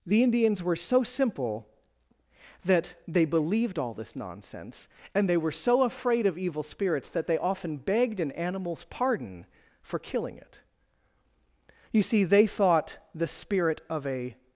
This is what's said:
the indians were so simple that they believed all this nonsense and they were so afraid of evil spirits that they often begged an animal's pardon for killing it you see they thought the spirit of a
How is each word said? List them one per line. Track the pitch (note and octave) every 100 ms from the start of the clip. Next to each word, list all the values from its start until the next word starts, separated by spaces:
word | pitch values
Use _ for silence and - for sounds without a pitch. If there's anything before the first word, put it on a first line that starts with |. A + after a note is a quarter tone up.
the | - G#3+
indians | B3 A#3 A3+ G3
were | F3
so | E3+ - B3+
simple | B3+ - C4 - A#2+ G#2+ - _ _ _ _ _ _ _ - -
that | F3 F3+ E3 - -
they | E3+
believed | D#3 D#3+ D#3 A3 A#3 E3+
all | B2
this | G#2 A2
nonsense | - G2 G2 - F#2 F#2+ - - - -
and | G3+ G3
they | F3
were | D#3
so | - A#3+ B3+
afraid | B3 - B3 A#3+
of | G3+ E3
evil | F#3 D3
spirits | D3+ - G3 C#3+ -
that | F3 D#3
they | D#3+
often | F3+ F#3+ - D3
begged | B2 G#3+ B3 G3
an | D3
animal's | C3 F3 F#3+ F3+ D#3+
pardon | - - B3+ G3+ A2 F2+ F#2+ _ _ _
for | - D#3+
killing | - A#3+ D#3 -
it | - - _ _ _ _ _ _ _ _ _ _ _ _ _
you | A3
see | G3 A3
they | F3+ G3+ G#3+
thought | - F#3+ E3 - - _
the | D#3 D#3+
spirit | - - G3 E3+ D3+ -
of | D#3+
a | C#3 C3 B2 A#2+ _